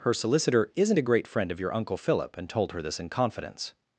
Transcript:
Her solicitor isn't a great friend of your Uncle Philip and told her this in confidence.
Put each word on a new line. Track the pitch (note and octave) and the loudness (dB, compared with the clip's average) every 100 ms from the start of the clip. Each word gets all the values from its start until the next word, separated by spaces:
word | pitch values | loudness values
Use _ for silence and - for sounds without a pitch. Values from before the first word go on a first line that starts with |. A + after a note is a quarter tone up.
Her | B2+ | 0
solicitor | A2+ A2+ D3+ D3+ A#2+ G#2 | 0 2 2 4 2 2
isn't | - G#3 F#3+ | 0 2 2
a | |
great | B2 A#2 - | 4 2 2
friend | A#2 F2+ | -2 -2
of | F2 | -2
your | F#2 | -2
Uncle | A2+ G#2+ F#2 | -2 -4 -4
Philip | - A2+ C2 - | 0 0 -2 -10
and | F2+ | -6
told | A2+ F#2+ | -2 -2
her | F2+ | -2
this | D2+ D2+ | -6 -6
in | F2 | -6
confidence. | - A#2+ - - - - _ _ | -2 -2 -2 -12 -12 -14 _ _